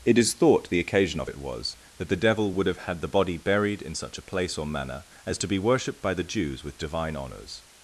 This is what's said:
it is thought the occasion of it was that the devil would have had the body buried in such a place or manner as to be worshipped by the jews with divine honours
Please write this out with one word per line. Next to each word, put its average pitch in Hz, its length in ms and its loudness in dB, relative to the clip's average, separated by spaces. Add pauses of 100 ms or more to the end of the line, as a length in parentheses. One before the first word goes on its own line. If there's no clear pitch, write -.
it 117 120 6
is 117 160 4
thought - 360 4
the 87 100 2
occasion 87 420 2
of 67 120 -6
it 65 80 -10
was 64 400 -8 (220)
that 90 100 -6
the 98 80 2
devil 107 360 4
would 92 160 2
have 92 120 0
had 87 220 -6
the 82 80 -4
body 92 280 2
buried 104 440 0
in 82 140 -10
such - 220 -10
a 92 60 -12
place 90 340 -4
or 78 80 -4
manner 69 400 -6 (200)
as 90 140 -2
to - 80 -2
be 95 120 2
worshipped 120 420 0
by 95 120 0
the 90 100 -2
jews 73 400 -4
with 73 140 -10
divine 80 400 -6
honours 58 480 -12 (180)